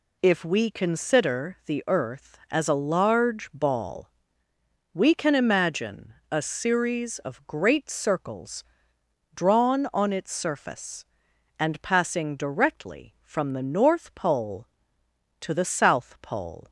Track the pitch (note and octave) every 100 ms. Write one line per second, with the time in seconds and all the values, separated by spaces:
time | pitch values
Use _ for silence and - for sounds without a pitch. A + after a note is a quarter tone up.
0 | _ _ F#3 E3+ E3 G3+ A3+ - F3+ E3
1 | - B3+ E3+ B2 D#3 - - D3 - F#3
2 | A2+ C3+ _ - _ D#3+ D#3 C#3+ C#3+ E3+
3 | G#3 A#3 A#3+ A3 - C3+ D3 B2 F#2 -
4 | - _ _ _ _ _ _ _ _ D#3+
5 | C4 E4 D4+ C#4+ A#3+ G3 F3 D3+ A2+ G2
6 | - - _ D#3 - - A#3 A#3+ A#3+ A#3+
7 | A#3+ - C3 B2+ - D3+ G3 D4 - -
8 | A3 F#3 - G2+ - - _ _ _ _
9 | _ _ _ - F3+ A3 B3 C4+ C#4 -
10 | G3+ F#3+ - - E3+ C#3+ - - - -
11 | - _ _ _ _ - D#3 D3+ - F#3
12 | E3+ F3+ D3+ C#3+ C#3+ C#3+ C#4+ _ - D2
13 | - _ _ - C#3+ C3 C3+ D#3+ C#4 E4
14 | - - F#3 C3+ G#2+ F#2+ - _ _ _
15 | _ _ _ _ - D#3 F3+ - G#3 C#3
16 | - - - A2 E2+ E2 -